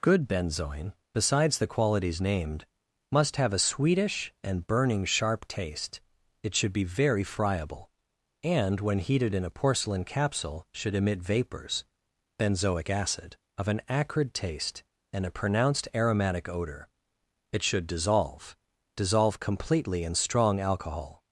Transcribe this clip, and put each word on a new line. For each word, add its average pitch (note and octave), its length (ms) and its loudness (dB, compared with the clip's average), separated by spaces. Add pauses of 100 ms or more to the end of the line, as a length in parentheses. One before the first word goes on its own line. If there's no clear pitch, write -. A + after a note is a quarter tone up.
Good E3+ 260 4
benzoin, E2 640 -2 (200)
besides C#3+ 460 4
the - 80 2
qualities F#2+ 560 2
named, F2 440 0 (460)
must C#3+ 240 2
have B2 180 2
a F#2+ 60 0
sweetish F3+ 720 0 (120)
and F#2 200 -2
burning A2+ 380 2
sharp A2 460 0
taste, - 500 -8 (440)
it G#2 100 -4
should G#2+ 180 0
be G2 120 0
very G2+ 400 2
friable, E2+ 680 -2 (540)
and G#2 360 2
when G2+ 200 2
heated B2 340 2
in F#2 100 0
a F2 60 -4
porcelain A2 540 0
capsule E2+ 680 -4
should G2+ 220 -4
emit G2 300 2
vapors - 600 -2 (540)
(benzoic G2 540 0
acid) - 460 -4 (200)
of G2+ 100 -2
an G#2 220 0
acrid D3 460 -2
taste - 480 -6 (280)
and F#2+ 140 -2
a F2+ 60 -4
pronounced A#2 640 2
aromatic G2+ 520 2
odor; F2 420 -6 (640)
it G#2+ 120 -2
should F2+ 240 0
dissolve E2+ 680 0 (400)
dissolve G#2+ 440 2
completely G2 640 -2
in E2 100 -4
strong G#2 460 2
alcohol. E2+ 720 -4